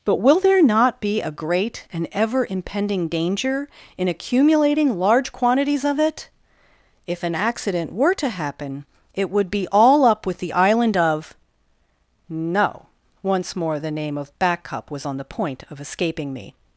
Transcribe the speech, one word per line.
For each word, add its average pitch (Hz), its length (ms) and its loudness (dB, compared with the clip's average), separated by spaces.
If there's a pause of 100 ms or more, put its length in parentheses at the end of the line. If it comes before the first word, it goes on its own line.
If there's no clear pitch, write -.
"But 196 120 2
will 269 240 4
there 381 240 4
not 233 360 4
be 208 220 -2
a 156 100 -6
great 175 600 -4
and 170 180 -4
ever 220 340 0
impending 196 600 -4
danger 202 640 -2 (280)
in 185 100 -2
accumulating 294 880 2
large 220 340 2
quantities 269 540 0
of 285 140 0
it? 311 300 -2 (760)
If 175 180 -6
an 170 120 -2
accident 180 580 -2
were 269 220 2
to 277 140 -4
happen 147 560 -8 (280)
it 190 160 -4
would 190 220 0
be 202 200 -2
all 254 320 6
up 226 220 4
with 180 140 -4
the 175 140 -6
island 214 440 4
of!" 160 360 0 (960)
no 165 580 -2 (340)
Once 190 340 -2
more 160 240 -2
the 156 120 -6
name 151 260 -4
of 143 220 -10
Back 175 240 0
Cup - 280 -10
was 143 160 -8
on 135 140 -4
the 139 60 -8
point 147 460 -6
of 139 100 -14
escaping 151 520 -4
me. 107 220 -12 (240)